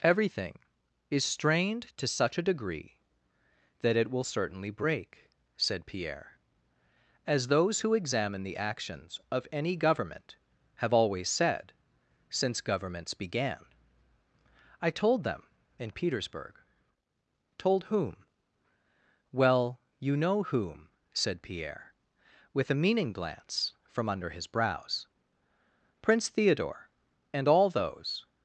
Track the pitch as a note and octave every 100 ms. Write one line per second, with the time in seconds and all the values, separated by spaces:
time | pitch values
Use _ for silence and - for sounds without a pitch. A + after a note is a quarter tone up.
0 | E3 F#3 G#3 - F2+ - _ _ _ _
1 | _ C#3+ - - D3+ D#3+ F#3+ A3+ - -
2 | A#2+ - A#2+ - F3 E3 G2 D#2+ - _
3 | _ _ _ _ _ _ _ _ A#2 A2+
4 | A2+ B2+ B2+ - F2 F#2+ G2+ G2+ D3+ C#3
5 | E2+ - _ _ _ - - F#2+ - G2
6 | E2 C#2+ - _ _ _ _ _ _ _
7 | _ _ - D3 B2 D3 F#3 G#3+ A3 A3+
8 | D#3 B2 G#2 G2 F#2+ F2+ G#2+ - - D2+
9 | D2+ - _ B2+ - D3 D#3+ F3+ D#3 D3+
10 | F2+ - - - _ _ _ - A#2 A#2
11 | A2 F#2 F2+ - E3+ G#2+ - _ _ _
12 | _ _ _ - B2+ A#2 - F#2+ F#2 F2
13 | E2+ - F#2 A2+ C3+ E2 - _ _ _
14 | _ _ _ _ _ _ _ _ E3+ -
15 | G#3+ B3 B2 D2+ _ _ _ _ A#2 -
16 | F3 A#2+ - E2 - - _ _ _ _
17 | _ _ _ _ _ - F#3+ F#3+ - G#3+
18 | B2 - _ _ _ _ _ _ _ _
19 | _ _ _ B2+ C3 B2+ A#2+ B2 _ _
20 | C3+ C#3+ E3 G#3 F#3+ B2+ F#2 C#2+ D#2 _
21 | _ - A2 F2 - F2 D2+ - - _
22 | _ _ _ - _ C#3 B2+ C#3 F3+ A#3
23 | C#3+ F#2+ E2 - - - - _ _ -
24 | A2 F#2+ F2 F2 - A#2+ A2+ E2 - -
25 | - _ _ _ _ _ _ _ _ _
26 | - A3 - - G#3 C#3+ D#2 - - _
27 | _ _ _ C#3+ C3+ E3 G3 C#3+ E2+ -
28 | - - - _